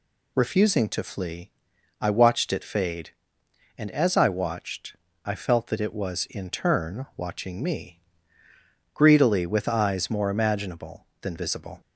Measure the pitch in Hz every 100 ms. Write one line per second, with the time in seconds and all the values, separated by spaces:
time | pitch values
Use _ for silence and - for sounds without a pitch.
0 | _ _ _ - 120 185 208 143 107 -
1 | - - 87 85 87 _ _ _ _ _
2 | 107 104 120 117 - 92 - 107 90 85
3 | 82 _ _ _ _ _ _ - 104 131
4 | 175 196 123 90 85 85 - - - _
5 | _ _ - 95 - 120 - 104 107 107
6 | 95 90 - 107 92 - 175 135 82 104
7 | 135 - 90 - 92 90 160 127 85 _
8 | _ _ _ _ _ _ _ _ _ -
9 | 151 151 127 101 87 104 - 113 104 95
10 | - 104 101 101 110 104 101 87 80 80
11 | _ _ 95 82 85 85 85 87 _